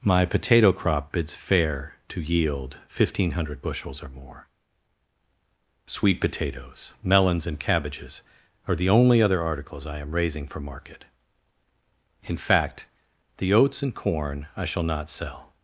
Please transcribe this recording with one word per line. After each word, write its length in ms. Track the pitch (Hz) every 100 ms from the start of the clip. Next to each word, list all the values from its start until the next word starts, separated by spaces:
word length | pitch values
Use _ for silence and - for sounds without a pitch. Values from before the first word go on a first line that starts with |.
My 220 | 104 90
potato 480 | 90 95 - 117 107
crop 380 | 90 87 76 73
bids 240 | 85 80
fair 580 | - - 92 80 69 71 - _
to 140 | 90
yield 560 | 76 87 78 69 67 - _
fifteen 440 | - 107 - 90
hundred 300 | 76 76 69
bushels 420 | 85 73 73 69
or 60 | 71
more. 400 | 67 67 - - _ _ _ _ _ _ _ _ _ _ _ _ _ -
Sweet 360 | - 101 95
potatoes, 720 | 82 - 73 67 67 - - _
melons 420 | 92 98 95 87 80
and 140 | 76
cabbages 640 | - 87 73 - - - _ _ _ _ -
are 100 | 82
the 120 | 92
only 340 | 110 127 120
other 200 | 107 90
articles 440 | 82 73 71 76 78
I 120 | 73
am 140 | 73
raising 340 | 82 85 78 69
for 160 | 80
market. 420 | 71 65 - - - _ _ _ _ _ _ _ _ _ _ _
In 140 | - 80
fact, 480 | - 92 76 - - _ _ _ _ -
the 140 | 92
oats 300 | 104 135 -
and 120 | 139
corn 540 | - 104 80 73 71 73 -
I 80 |
shall 200 | 85 95
not 260 | 80 76 76
sell. 420 | - 71 - - _